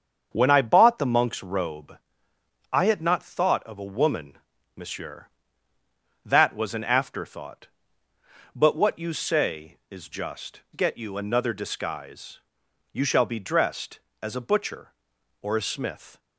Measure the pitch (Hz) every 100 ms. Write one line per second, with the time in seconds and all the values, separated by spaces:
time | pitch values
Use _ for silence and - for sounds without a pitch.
0 | _ _ _ 110 131 143 117 175 233 233
1 | 131 120 123 - 92 95 85 76 76 -
2 | _ _ _ _ _ _ _ 135 196 190
3 | 165 175 - - 180 123 - 101 101 98
4 | 151 95 73 - _ _ _ - 87 -
5 | 80 73 73 _ _ _ _ _ _ _
6 | _ _ 107 127 156 107 107 110 95 127
7 | 139 101 82 85 71 - - _ _ _
8 | _ _ _ - - 123 151 147 202 -
9 | 165 156 - 160 110 78 78 _ _ 95
10 | - 98 82 73 - - _ - 175 -
11 | 107 98 101 120 120 101 101 - 87 76
12 | 69 69 - - _ _ _ _ _ 113
13 | 139 135 113 113 95 165 98 - - -
14 | _ _ 110 127 123 202 - - - _
15 | _ _ _ _ 104 110 - - 117 80
16 | - - _